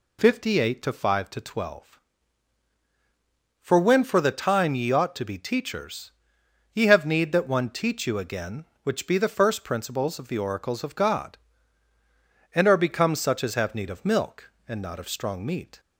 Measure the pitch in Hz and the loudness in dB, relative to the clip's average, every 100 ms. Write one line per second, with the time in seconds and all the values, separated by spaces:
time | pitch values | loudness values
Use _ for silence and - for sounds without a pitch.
0 | _ _ 226 226 220 196 113 127 - - | _ _ 4 4 -2 0 0 -2 -6 -2
1 | 104 98 95 - - 113 85 73 _ _ | 0 0 -2 -12 -10 -8 -8 -10 _ _
2 | _ _ _ _ _ _ _ _ _ _ | _ _ _ _ _ _ _ _ _ _
3 | _ _ _ _ _ _ - 175 185 262 | _ _ _ _ _ _ 2 4 6 4
4 | 254 185 143 - - 196 165 131 120 135 | 4 2 2 0 0 2 0 0 0 0
5 | 175 - 107 95 - 254 254 80 73 - | 0 -4 -8 -8 -6 -6 -6 -12 -12 -16
6 | - _ _ _ _ _ _ 214 220 208 | -18 _ _ _ _ _ _ 0 6 6
7 | 151 160 165 175 131 131 123 - 233 233 | 6 0 2 0 2 0 0 -2 -4 -2
8 | - 104 90 95 85 120 160 _ - 131 | -4 -4 -4 -8 -8 -10 -16 _ -6 -6
9 | - 185 208 - 202 214 - 117 - 127 | -2 0 0 2 2 2 -6 -6 -4 -4
10 | 143 165 123 117 98 98 - 120 147 - | -4 -6 -6 -4 -2 -4 -6 -6 -8 -2
11 | 208 165 - - _ _ _ _ _ _ | 0 0 -6 -18 _ _ _ _ _ _
12 | _ _ _ _ _ 170 196 185 170 - | _ _ _ _ _ 2 4 4 2 2
13 | 165 151 - 127 117 120 107 110 98 90 | 0 2 -2 -2 -2 -2 -2 -4 -8 -6
14 | 190 220 - - - _ - 110 92 85 | 0 0 -2 -12 -20 _ -12 -10 -8 -10
15 | 90 - 107 92 113 175 - - _ | -10 -8 -6 -6 -6 -8 -10 -20 _